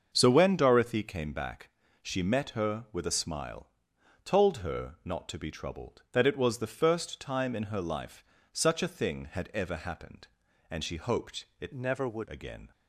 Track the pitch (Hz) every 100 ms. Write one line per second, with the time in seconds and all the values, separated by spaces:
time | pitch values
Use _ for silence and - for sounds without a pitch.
0 | _ - 127 131 190 180 139 120 113 110
1 | 104 90 76 73 65 58 - _ _ _
2 | - 95 90 127 143 113 107 107 117 87
3 | 82 - - 76 62 53 - _ _ _
4 | _ _ - 202 202 139 82 64 64 -
5 | 87 85 - 82 80 - 71 65 60 -
6 | _ 123 131 139 123 110 110 - 160 170
7 | - - - 131 131 110 104 107 85 76
8 | 60 - _ _ _ - 160 165 - -
9 | 101 69 69 92 85 107 85 82 90 78
10 | 78 - - _ _ _ _ 82 - 82
11 | - 107 - - - _ 87 139 127 135
12 | 131 110 107 73 - - - _